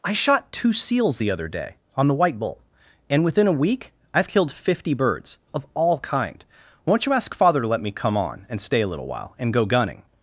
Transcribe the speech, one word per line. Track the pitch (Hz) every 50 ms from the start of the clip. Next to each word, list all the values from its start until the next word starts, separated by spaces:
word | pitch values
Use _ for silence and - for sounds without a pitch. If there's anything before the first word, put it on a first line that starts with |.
| -
"I | 185 208
shot | - - 277 277 262 - _
two | - - - 240 208
seals | - - - 240 247 233 180 123
the | - 113 101
other | 95 82 82 80
day, | 80 85 67 - - _ _ _ _
on | 135 139
the | 143 139
White | 143 175 180 127 104
Bull; | 113 92 - - _ _ _ _ _ _ _ _ _ _
and | 139 147 165
within | 170 143 208 208
a | 202 165
week | 131 143 190 247 262 - - _ _ _ _ -
I've | 165 185 -
killed | - 202 180 143
fifty | - - - 190 175 - - 175 143
birds, | 117 135 117 85 64 - - - _ _ _ -
of | 143 139 _ _
all | 151 165 170 170 139
kind." | - - 147 135 113 80 - - - _ _ - - - _ _ _
"Won't | 156 202 233 -
you | 277 277
ask | 254 - - -
father | - 196 180 151 139
to | 117
let | 110 113 110
me | 98 104
come | 95 - - 113 104
on | 104 92 76 57 - 92 -
and | 123 104
stay | - - 123 117
a | 107
little | 95 82 71 65
while, | 67 64 57 50 - -
and | - 127 117 110
go | 123 110
gunning? | 98 123 123 117 92 - - _ _ _ _